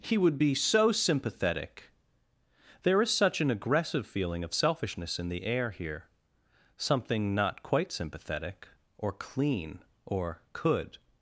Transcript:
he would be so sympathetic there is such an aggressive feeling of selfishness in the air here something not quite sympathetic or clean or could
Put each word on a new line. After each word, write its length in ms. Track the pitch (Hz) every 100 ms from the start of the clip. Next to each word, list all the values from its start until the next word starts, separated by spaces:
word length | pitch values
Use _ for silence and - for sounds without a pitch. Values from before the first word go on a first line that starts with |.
he 140 | - 220
would 220 | 175 139
be 180 | 147
so 380 | 131 - 220 220
sympathetic 960 | 220 - 143 113 - 90 80 78 - - _ _ _ _ _ _ _ - -
there 180 | 175 190
is 100 | 226
such 300 | - 196 -
an 100 | 147
aggressive 560 | 107 117 147 160 147 107
feeling 380 | 101 87 85
of 80 | 85
selfishness 680 | - 156 160 107 - 85 -
in 80 | 87
the 160 | 87
air 280 | - 123 120
here 360 | 92 82 78 - _ _ _ _ _ _ _
something 580 | - 135 - 113 104
not 260 | 101 98 -
quite 280 | - 139 190
sympathetic 760 | - 82 80 - 76 80 - - _ _ -
or 140 | 104
clean 720 | - - 127 147 113 78 - - _
or 360 | - 98 85 78 _
could 460 | - 165 113 80 - _ _